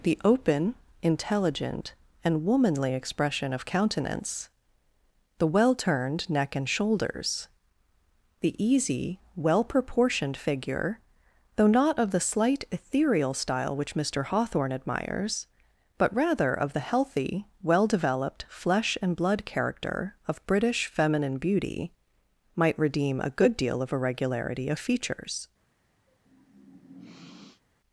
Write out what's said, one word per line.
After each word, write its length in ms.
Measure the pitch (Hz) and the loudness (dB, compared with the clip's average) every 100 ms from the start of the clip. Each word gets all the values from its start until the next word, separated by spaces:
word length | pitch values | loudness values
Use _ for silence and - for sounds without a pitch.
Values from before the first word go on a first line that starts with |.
The 140 | 175 - | 0 2
open, 480 | 202 254 - 147 185 - _ _ | 2 4 2 0 0 -4 _ _
intelligent, 880 | 165 156 - 208 180 139 127 - - - _ _ | 0 0 0 0 0 -2 -6 -8 -12 -18 _ _
and 200 | 170 156 | -2 0
womanly 520 | 165 262 233 139 135 | 2 2 4 2 0
expression 580 | 131 - - 147 - 139 | -2 -6 -2 -2 -2 -4
of 120 | 131 | -6
countenance 840 | - 180 214 - - - - - - _ _ _ _ _ _ _ _ _ | -4 0 0 -2 -4 -6 -6 -10 -12 _ _ _ _ _ _ _ _ _
the 80 | |
well 300 | 160 185 240 | 2 4 4
turned 520 | 254 - 139 131 160 - | 2 0 0 0 -4 -2
neck 260 | 147 139 | -2 0
and 120 | 139 135 | -4 -4
shoulders 840 | - 208 220 - - - - - _ _ _ _ _ _ _ _ _ | -2 0 0 0 -4 -6 -8 -10 _ _ _ _ _ _ _ _ _
the 160 | 170 - | -2 0
easy, 580 | 208 269 - 127 135 185 _ | 2 2 2 -4 -4 -8 _
well 280 | - 151 175 | -2 2 2
proportioned 720 | 233 269 254 - 247 - 143 | 4 0 0 0 2 0 -4
figure 640 | 135 - 139 131 135 170 226 _ _ _ _ _ | -4 -4 -4 -4 -4 -4 -6 _ _ _ _ _
though 120 | - 214 | 4 6
not 320 | 226 294 269 | 6 4 2
of 140 | 214 | 0
the 80 | 185 | 0
slight 440 | - 214 233 277 - | 0 0 0 0 -4
ethereal 600 | 180 _ 269 311 185 131 | -10 _ 0 2 2 0
style 420 | 131 - 127 135 143 | -2 -4 -2 -2 -2
which 200 | 147 160 | -2 -2
Mister 280 | 147 143 | -2 -4
Hawthorne 480 | 139 202 233 165 135 | 0 0 0 0 0
admires, 760 | 131 135 - 50 - 208 - - _ _ _ _ _ | -2 -4 -6 -4 -4 -4 -6 -10 _ _ _ _ _
but 180 | - 220 | 2 4
rather 380 | 330 302 139 | 0 2 2
of 180 | - 143 | 2 -2
the 80 | 143 | -2
healthy, 680 | - 247 269 147 131 180 208 _ | 0 0 0 -2 -2 -4 -8 _
well 240 | 170 175 214 | 2 4 4
developed 600 | 202 156 131 139 - - | 2 2 0 -2 -6 -16
flesh 480 | - 175 196 220 - | -4 2 2 2 -2
and 160 | 180 165 | -2 2
blood 260 | 175 208 | 0 0
character 720 | - - 123 - - - 190 _ - | -2 -2 -2 -4 -6 -4 -6 _ -8
of 180 | 156 - | -8 0
British 400 | 196 233 240 - | 2 2 -2 -4
feminine 500 | - 156 151 143 135 | 0 2 2 0 -2
beauty 560 | 165 196 - - - _ _ _ _ _ _ - | 0 0 -2 -6 -8 _ _ _ _ _ _ 0
might 220 | 165 - | 0 2
redeem 420 | 151 143 143 131 | 0 2 0 0
a 100 | 143 | -4
good 280 | - - 226 | 2 2 4
deal 240 | 127 123 | -2 0
of 100 | 131 | -2
irregularity 760 | 139 127 127 131 120 117 127 131 | -2 -2 -2 -2 -2 -4 -4 -4
of 100 | 151 | -4
features. 680 | - 254 - - - - - _ _ _ _ _ _ _ _ _ _ - - - - - - - - - - _ _ _ _ | -2 -2 -2 -8 -8 -12 -12 _ _ _ _ _ _ _ _ _ _ -20 -20 -20 -20 -20 -20 -20 -20 -20 -20 _ _ _ _